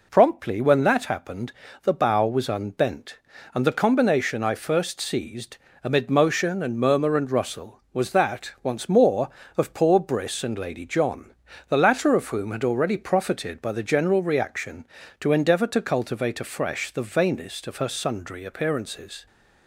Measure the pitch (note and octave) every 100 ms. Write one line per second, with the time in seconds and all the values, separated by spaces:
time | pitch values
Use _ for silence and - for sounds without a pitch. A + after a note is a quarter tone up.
0 | _ - C4+ - - G2+ C#3 C#3 D3+ B3
1 | - F#2 - F#2+ A#2+ - - - - D#3+
2 | B2 G#2+ A2 C3 B2 G#2 G2+ - C3+ D2
3 | - - _ - - B2 C3+ - G#3+ B3+
4 | A#3 D3 - A#2 A2 G#2+ - D#3+ F3 -
5 | - C3 D#2+ A#2 - - _ _ B2 C#3+
6 | C3 C#3 D#3+ - F3 F#3+ C#3 A#2 B2+ C#3+
7 | D3+ D3+ C3+ B2+ - - G2 - _ B2
8 | B2 F#3+ C3+ B2 - - C3 A#2 - G3+
9 | G#3+ G2+ C3+ - - - D3+ - D#3+ F#3+
10 | F3 A#2+ F#2+ - B2 G2+ F2+ E2 F2 D#3+
11 | C#3 C#2+ - _ _ - - C#3 F#3 B3
12 | D4+ A3 - A2 G2+ A2 B2 A#2+ E3+ G#3
13 | - F#3 - E3+ F2+ D#2+ A#2 A2 G#2 D3
14 | E3+ F#3+ F3 D3 A2 - - E2 - -
15 | - _ D3 D3+ D#3 F3 A#3 A#3 - C3
16 | A#2 A2+ A#2+ A2+ A#2+ - A2 - - -
17 | A2+ D#3+ F#3 C#3 E2 - - - C3 -
18 | C#3+ G#2 F2 F2+ F#2+ - D#3 C#3+ G2+ -
19 | E2 - - _ _ _